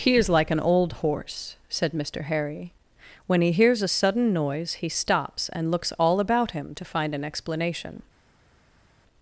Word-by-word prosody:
"He 255 -1 +5
is 225 -5 +5
like 160 -2 +4
an 160 - +1
old 175 +1 +3
horse," 150 -2 -4
said - - -1
Mister 150 0 -5
Harry. 155 +3 -4 0.5
"When 180 -2 +4
he 170 - +3
hears 225 +4 +5
a 185 - +2
sudden 220 +3 +3
noise, 155 +1 -3
he 170 - -3
stops - - 0
and 165 -2 -4
looks 175 0 -1
all 165 +3 +4
about 230 +2 +1
him 145 -2 -8
to 180 - -11
find 155 -2 -3
an 145 +1 -4
explanation." 165 +2 -5
170 Hz, 170 wpm, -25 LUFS, 155-185 Hz, 0.5 s, He